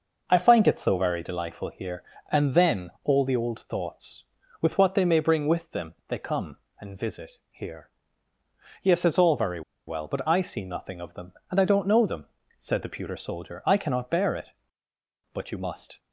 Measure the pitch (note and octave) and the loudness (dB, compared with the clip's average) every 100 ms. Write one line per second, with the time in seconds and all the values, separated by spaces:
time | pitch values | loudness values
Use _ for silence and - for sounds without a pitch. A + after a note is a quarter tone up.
0 | _ _ _ F3+ - A#3 F3+ - - F#2 | _ _ _ 4 8 8 6 4 0 2
1 | F#2 F2 E2+ F2+ E2+ - F#2+ - F#2 F2 | 2 0 -4 -6 -6 -6 -8 -6 -8 -8
2 | - - _ D3+ C#3+ C#3 F3+ G#2 F2 _ | -12 -20 _ 0 2 4 2 0 -6 _
3 | - C#3 C3+ B2+ A#2+ A2+ - G#2 F2 - | 0 2 2 0 -2 -6 -6 -6 -6 -8
4 | - - _ _ _ - D#3+ - F#3+ F#3+ | -14 -14 _ _ _ -2 0 4 2 4
5 | F3+ D#3+ D#3 D#3+ D3 E3 - - D#2+ _ | 2 2 4 2 2 0 -2 -10 -10 _
6 | _ A#2 - D3 E2 - _ _ G#2 G2 | _ -8 -4 -4 -6 -12 _ _ -14 -6
7 | A2+ - E2 - _ _ F#2 D#2+ - _ | -6 -6 -16 -18 _ _ -10 -10 -18 _
8 | _ _ _ _ _ _ - - G3 F3 | _ _ _ _ _ _ -20 -2 2 4
9 | F3 E3 F3 C#3 G2+ F2 D#2 _ - D#2+ | 4 4 2 2 -2 -4 -10 _ -8 -6
10 | D#2 - D#3 F3+ F3+ - F#2+ F2+ - F2+ | -4 -4 0 0 0 -6 -6 -8 -8 -10
11 | F2 - F2+ - _ F#3+ F#3+ G3+ F#3 A3+ | -10 -12 -16 -18 _ 0 2 2 4 2
12 | G#3 E2 - _ _ _ - A2 - - | 2 -4 -10 _ _ _ -4 -4 -4 -8
13 | F2+ F#2 - F2 F2 F2 - G3+ - B2+ | -8 -6 -6 -8 -10 -6 0 0 0 -4
14 | B2 E3+ F#3+ F2+ - _ _ _ _ _ | -2 -2 0 -4 -8 _ _ _ _ _
15 | _ _ _ - - F#2 F#2 E2 - - | _ _ _ -10 -8 -6 -6 -6 -10 -14
16 | _ | _